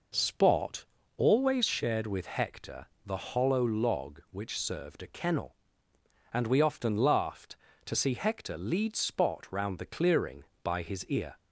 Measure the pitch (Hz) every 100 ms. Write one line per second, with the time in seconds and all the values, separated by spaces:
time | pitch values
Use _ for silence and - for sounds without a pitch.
0 | _ - - - 190 82 90 - - _
1 | _ - 139 226 269 262 - - 120 110
2 | 110 98 - - 120 - - 65 65 _
3 | 101 95 - 123 131 131 120 107 117 82
4 | 69 76 _ 95 110 - - 82 73 -
5 | 92 - 170 156 76 _ _ _ _ _
6 | _ _ _ 120 113 135 156 - 120 104
7 | 139 123 82 - - - - _ - -
8 | 139 123 214 - - 80 95 185 220 -
9 | - - 147 82 - 98 101 92 - -
10 | 175 160 78 69 - _ - 87 87 98
11 | - 131 76 - _